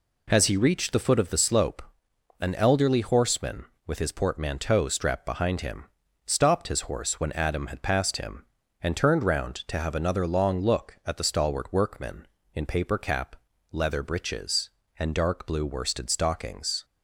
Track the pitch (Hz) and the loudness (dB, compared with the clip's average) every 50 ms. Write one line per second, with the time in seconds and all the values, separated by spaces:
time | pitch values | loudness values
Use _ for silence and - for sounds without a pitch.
0 | _ _ _ _ _ - 107 107 - - 98 95 110 147 185 - - - - 113 | _ _ _ _ _ 2 4 4 4 4 4 4 4 4 2 2 -2 0 0 0
1 | - - 131 113 95 - - - - - 113 113 90 - - - - - _ _ | 4 4 4 4 2 0 0 0 2 4 4 4 4 2 -2 -10 -18 -18 _ _
2 | _ _ _ _ _ _ _ _ 92 92 90 - 104 123 143 139 139 135 131 123 | _ _ _ _ _ _ _ _ -4 -4 0 4 6 6 6 6 4 4 4 2
3 | 107 - 127 120 120 - - - - - - - - - _ _ _ - 78 - | 2 4 2 4 4 2 0 -2 -4 -6 -8 -8 -14 -18 _ _ _ -8 -4 -2
4 | 82 73 - - 98 92 - - 78 73 71 69 - - 113 104 76 65 - - | -2 -4 -2 0 -2 0 0 -2 -4 -4 -4 -4 0 2 2 2 4 0 -2 -2
5 | - 73 64 - _ - 60 - 87 90 90 82 80 64 52 50 - _ _ _ | 0 -2 -2 -2 _ -8 -4 -2 0 0 0 -2 -4 -8 -8 -10 -16 _ _ _
6 | _ _ _ _ _ - - - 143 147 170 - - - 73 - - - 73 58 | _ _ _ _ _ -4 2 4 4 4 4 2 -2 -4 -4 -4 -4 -4 -8 -6
7 | 57 - - - 80 76 - 80 80 78 76 73 71 67 67 - - - 95 95 | -4 -6 -4 -2 -4 -4 -2 -2 -2 0 0 -2 -6 -6 -10 -8 -2 0 0 0
8 | 95 - - - - 55 50 - _ _ _ _ _ _ _ _ - - 82 - | 0 -2 -4 -6 -10 -10 -12 -14 _ _ _ _ _ _ _ _ -2 -2 0 4
9 | - 143 165 165 113 92 80 71 64 62 62 - - - - 80 80 80 76 76 | 4 4 4 4 2 2 2 0 -2 -6 -10 -12 -10 -6 -4 -4 -4 -2 -2 0
10 | 80 90 90 98 90 82 85 92 98 98 92 90 95 113 113 - - - - _ | 0 0 0 0 0 0 2 2 2 2 2 2 2 2 2 2 -2 -10 -20 _
11 | _ - 85 - - - - 82 76 76 71 67 65 - - 95 98 - - - | _ -8 -6 -2 -4 -2 0 2 2 2 0 -2 -6 -2 0 0 0 0 -2 -10
12 | - 55 - - - _ _ _ _ _ _ 80 76 - - 87 87 - 101 101 | -10 -10 -10 -12 -20 _ _ _ _ _ _ -6 -4 0 0 -2 0 0 -2 -4
13 | - - 76 65 65 _ - - _ _ _ _ _ _ - 80 80 78 73 71 | 0 -2 -2 -2 -2 _ -14 -20 _ _ _ _ _ _ -4 -2 0 0 0 -2
14 | 69 - 82 87 - - - - 50 - - - - - _ _ _ _ _ - | -2 -2 -4 -4 -4 -4 -8 -6 -6 -4 -4 -4 -4 -4 _ _ _ _ _ -4
15 | 85 78 78 87 82 87 90 _ - - 80 76 76 71 69 65 64 - - - | -4 -2 0 0 0 0 0 _ -4 -4 -2 -2 -2 -4 -4 -4 -4 -4 -6 -6
16 | 64 - - - 85 80 80 - - 62 50 50 - - - - - _ _ _ | -4 -4 -2 0 0 0 0 -2 -8 -12 -12 -8 -6 -6 -6 -6 -8 _ _ _